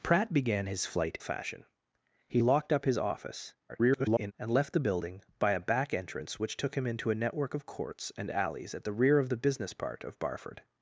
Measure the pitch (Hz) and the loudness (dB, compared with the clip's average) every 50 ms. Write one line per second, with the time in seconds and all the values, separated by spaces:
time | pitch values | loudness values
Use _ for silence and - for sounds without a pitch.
0 | - - 170 185 226 226 165 147 131 120 107 101 98 98 98 92 - - - 87 | 2 4 2 2 2 2 2 2 2 2 0 0 0 -2 -4 -4 -6 -2 0 0
1 | 82 80 - - - - - - - - - - - _ _ _ _ _ _ _ | 0 0 -2 -6 -6 -6 -6 -4 -6 -8 -10 -10 -16 _ _ _ _ _ _ _
2 | _ _ _ _ _ _ - 120 117 120 135 151 - - 156 139 - 135 123 98 | _ _ _ _ _ _ 2 4 4 6 4 4 4 2 0 2 2 2 2 2
3 | 98 104 82 - - - - - - - _ _ _ _ - - 113 123 135 - | 0 0 -2 -4 -6 -10 -10 -10 -14 -14 _ _ _ _ 0 2 4 4 4 4
4 | 131 113 110 120 110 101 - - 120 113 117 131 143 - - 165 135 110 92 87 | 4 2 2 2 2 -2 -6 -6 -4 0 2 2 0 2 0 0 2 2 0 0
5 | 85 87 92 104 _ _ _ _ - 104 101 90 90 - 113 127 143 - - 92 | -2 -4 -8 -12 _ _ _ _ 2 2 2 2 0 0 0 0 0 0 -2 -4
6 | 92 - - 67 78 - - - 107 110 - - - 135 - 139 127 123 113 117 | -4 -4 -8 -8 -8 -8 -4 -4 -4 -4 -2 -2 -4 -2 0 -2 -2 -2 -2 -2
7 | - 113 110 110 117 117 - 156 139 127 - 147 - - - - 80 62 - - | 0 0 0 2 0 -2 0 -2 -4 -2 -4 -6 -6 -8 -8 -6 -6 -6 -6 -10
8 | - - - - 101 95 - 98 98 82 76 64 85 - - 90 - 107 104 107 | -12 -12 -8 -8 -6 -2 0 0 0 0 -2 -6 -8 -8 -8 -6 -6 -4 2 4
9 | 127 139 147 147 131 127 127 117 - 139 131 - 104 90 - - - 62 60 - | 6 6 6 6 4 2 -2 0 2 0 0 0 -6 -8 -6 -6 -6 -6 -6 -6
10 | - 65 - _ 82 69 64 - - - - - _ _ _ _ | -10 -12 -6 _ -4 -4 -4 -6 -10 -12 -14 -14 _ _ _ _